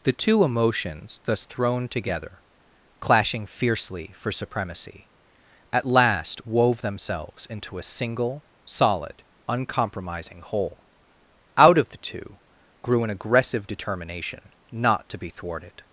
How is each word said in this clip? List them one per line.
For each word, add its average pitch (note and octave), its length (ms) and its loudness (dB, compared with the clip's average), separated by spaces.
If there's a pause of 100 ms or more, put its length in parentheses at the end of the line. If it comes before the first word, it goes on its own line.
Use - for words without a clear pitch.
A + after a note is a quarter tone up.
The C3 100 2
two G#3+ 300 4
emotions A2+ 800 0
thus - 200 -2
thrown B2 420 -2
together, F#2+ 540 -6 (580)
clashing A2 460 4
fiercely F#2+ 720 -4
for - 160 -6
supremacy, - 800 -8 (640)
at B2 140 2
last B2 640 2
wove A#2+ 360 2
themselves G2 640 -6
into G#2 320 -10
a F2 60 -6
single, A#2+ 640 -2 (180)
solid, G2 600 0 (260)
uncompromising G2+ 920 -4
whole. F#2+ 440 -4 (720)
Out E3+ 200 10
of C#3 120 0
the - 80 -18
two - 400 -12 (440)
grew A#2+ 220 0
an A2 60 -4
aggressive A2 580 2
determination F2+ 720 -8 (320)
not A2+ 380 0
to - 80 -8
be F2 120 -10
thwarted. F2 540 -10 (100)